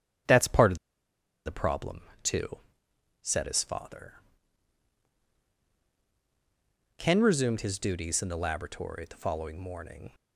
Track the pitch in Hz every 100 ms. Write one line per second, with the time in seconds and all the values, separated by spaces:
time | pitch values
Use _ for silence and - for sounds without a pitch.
0 | _ _ - 127 - - 110 90 _ _
1 | _ _ _ _ - - 80 71 - 50
2 | - - - 87 - - _ _ _ _
3 | _ _ - - - - - - - -
4 | 50 - _ _ _ _ _ _ _ _
5 | _ _ _ _ _ _ _ _ _ _
6 | _ _ _ _ _ _ _ _ _ _
7 | - 185 226 147 123 113 104 95 107 90
8 | 82 - 95 85 82 78 76 - - -
9 | 80 - 95 80 80 80 92 90 82 -
10 | - _ _